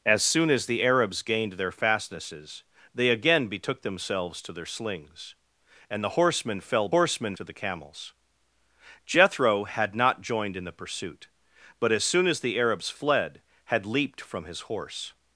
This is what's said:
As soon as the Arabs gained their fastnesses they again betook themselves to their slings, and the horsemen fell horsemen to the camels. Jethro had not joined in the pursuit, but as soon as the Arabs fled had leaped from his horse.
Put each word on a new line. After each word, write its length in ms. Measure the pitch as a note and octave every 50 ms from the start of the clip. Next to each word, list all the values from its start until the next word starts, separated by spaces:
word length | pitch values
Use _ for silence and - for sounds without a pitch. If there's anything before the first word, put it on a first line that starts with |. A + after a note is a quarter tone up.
| _
As 180 | G#2+ G#2+ G2+ -
soon 260 | - - D#3+ E3 D#3+
as 160 | C#3 A#2+ -
the 180 | - A#2+ G2+ A2
Arabs 380 | B2+ B2+ C3 A#2 G2 F2+ -
gained 320 | - - A2+ A2 A2+ G#2 F#2
their 180 | F2+ F#2+ F2+
fastnesses 920 | - - A#2 A2 G#2+ G#2+ - - F#2+ D#2+ - - - D2+ D2+ D2+ - - _ _ _ _ - _ _
they 160 | - B2 B2
again 380 | A#2+ G#2+ G#2 D#3+ E3+ D#3 B2+
betook 360 | G2+ G#2 F#2+ - - G2 - -
themselves 580 | A2 F#2+ F2 - - G#2 F#2+ F2+ F2 E2 -
to 100 | - -
their 140 | E2+ E2+ D#2+
slings, 680 | - - - A2+ G#2+ G2 E2 D2 D2 - - - - - _ _ _ _ _ _ _ - - - _
and 140 | G#2 G#2+ G#2
the 120 | G2+ -
horsemen 440 | E3+ F3 E3+ - - - A#2+ G#2 F#2+
fell 300 | - - B2+ A2+ G#2 F#2+
horsemen 440 | - F3 F3 D3+ - - A#2+ G#2+ F#2+
to 100 | - F2
the 100 | E2 E2
camels. 580 | - - G2 F2+ E2 D2 D2 - - - - _ _ _ _ _ _ _ _ _ _ _ _ _ _ - - - _ _
Jethro 580 | - - E3 F#3 G3 - - C3+ A2+ G#2 G2+ G#2
had 320 | G2+ - A2+ G#2+ G2+ G2
not 240 | A2+ B2 C3 - -
joined 380 | F#2+ - A#2+ A2 G#2 G2+ F#2
in 80 | F#2+ F2+
the 80 | F2 -
pursuit, 560 | - - - - - G2 F2 - _ - _ _ _ _ _ _ _ - - _ _
but 100 | A#2+ A2+
as 140 | A2 G#2 -
soon 240 | - - F3 F#3
as 140 | F3+ D#3 -
the 180 | - B2 F#2 A2+
Arabs 300 | A#2+ A#2 G#2+ F2 - -
fled 520 | - - C#3+ D3 C#3+ A#2+ F2+ D#2 - - _ _ _ _ _
had 200 | - A#2+ A2+ G2
leaped 340 | G#2 A#2 C#3+ C#3+ C3+ _ -
from 240 | - - - F#2 D#2+
his 180 | E2 E2+ -
horse. 520 | - - A2+ F#2+ D2+ - - - - - - _ _ _ _